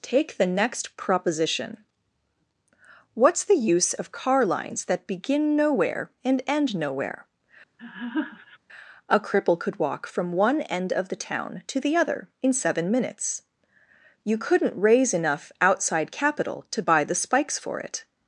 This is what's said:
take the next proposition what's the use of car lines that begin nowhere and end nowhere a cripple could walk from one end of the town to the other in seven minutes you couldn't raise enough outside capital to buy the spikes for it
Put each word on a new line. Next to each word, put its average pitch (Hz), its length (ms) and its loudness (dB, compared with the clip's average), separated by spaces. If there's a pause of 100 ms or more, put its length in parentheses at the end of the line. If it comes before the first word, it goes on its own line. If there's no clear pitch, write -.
take - 360 0
the 185 100 4
next 196 500 -2
proposition 165 880 -2 (1300)
what's 269 300 4
the 403 140 4
use 180 360 2
of - 180 -8
car 262 340 2
lines - 400 -4
that 180 200 -4
begin 294 500 0
nowhere 285 540 0 (140)
and 262 240 2
end 285 260 0
nowhere 139 540 -4 (1800)
a 214 120 2
cripple 196 400 2
could - 200 -6
walk 143 280 -4
from 175 260 -4
one 220 300 2
end 180 280 -4
of 185 180 -2
the - 120 -8
town - 460 -8
to - 120 -4
the 294 160 -2
other - 340 -2 (120)
in 262 120 2
seven 170 380 0
minutes - 520 -4 (800)
you 220 160 0
couldn't 330 420 2
raise 226 320 6
enough 160 380 -2 (100)
outside 170 500 2
capital - 600 -4
to 220 100 -4
buy 160 240 4
the 165 120 -2
spikes - 440 0
for - 220 -8
it - 240 -12 (220)